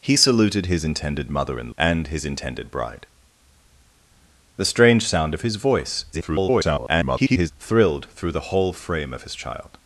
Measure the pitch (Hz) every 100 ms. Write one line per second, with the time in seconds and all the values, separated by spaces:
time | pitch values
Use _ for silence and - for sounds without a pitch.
0 | - 139 139 117 107 101 90 87 78 76
1 | 76 71 65 71 69 62 60 58 82 82
2 | 73 78 76 69 67 60 58 67 58 -
3 | - _ _ _ _ _ _ _ _ _
4 | _ _ _ _ _ - 95 - 120 113
5 | - 85 78 78 117 104 135 110 - -
6 | - 80 - 80 95 120 80 73 60 82
7 | 67 64 131 127 82 - - 110 98 71
8 | - - 90 78 - 95 92 90 - 82
9 | 69 62 - - 64 - - -